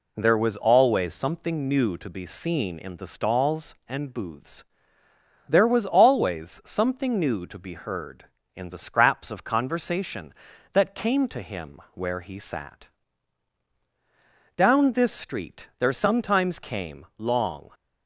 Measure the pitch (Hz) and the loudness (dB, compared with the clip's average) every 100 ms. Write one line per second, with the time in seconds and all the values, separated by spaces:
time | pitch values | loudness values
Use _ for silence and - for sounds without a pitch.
0 | _ - 107 113 113 101 110 123 131 104 | _ 0 2 4 2 0 4 6 6 2
1 | 87 - 135 165 175 160 135 139 113 85 | -2 -4 -6 -4 -6 -4 0 0 0 -2
2 | 98 95 87 - 170 165 98 82 95 87 | -8 -10 -12 -8 -4 -2 -4 -6 -10 -12
3 | 92 - 107 120 139 156 151 - _ 135 | -12 -4 -2 0 0 -2 -8 -18 _ -8
4 | 143 123 92 73 - - _ _ _ _ | -6 -8 -8 -10 -18 -20 _ _ _ _
5 | _ _ _ _ - 156 226 240 202 175 | _ _ _ _ 2 4 6 2 2 6
6 | 240 269 101 82 82 - - - 240 254 | 8 6 0 -2 -8 -14 -6 0 0 0
7 | 262 220 151 104 87 95 92 82 - 92 | -2 0 0 0 -4 -10 -12 -10 -6 -6
8 | 73 67 - _ _ - 90 90 - - | -8 -16 -20 _ _ -12 -10 -10 -2 4
9 | 123 - - 104 - 113 127 165 - 175 | 6 4 -8 -10 -2 -2 -2 -6 -4 -6
10 | 196 104 76 _ - - _ 196 196 - | -4 -10 -12 _ -20 -20 _ 0 0 -2
11 | 220 277 269 127 95 95 78 71 - - | -2 0 0 -4 -8 -10 -10 -16 -20 -6
12 | 90 90 90 98 - 85 71 60 - _ | -4 -4 -8 -12 -8 -10 -10 _ -20 _
13 | _ _ _ _ _ _ _ _ _ _ | _ _ _ _ _ _ _ _ _ _
14 | _ _ _ _ _ - 196 277 277 240 | _ _ _ _ _ 2 4 6 4 4
15 | 247 - - 120 87 - - _ 123 131 | 0 0 -8 -8 -8 -12 -20 _ 0 2
16 | 202 233 214 196 185 170 - 107 85 69 | 2 0 2 0 0 -4 -8 -6 -6 -12
17 | - - 113 123 104 73 - _ _ _ | -20 -8 -2 0 0 -4 -14 _ _ _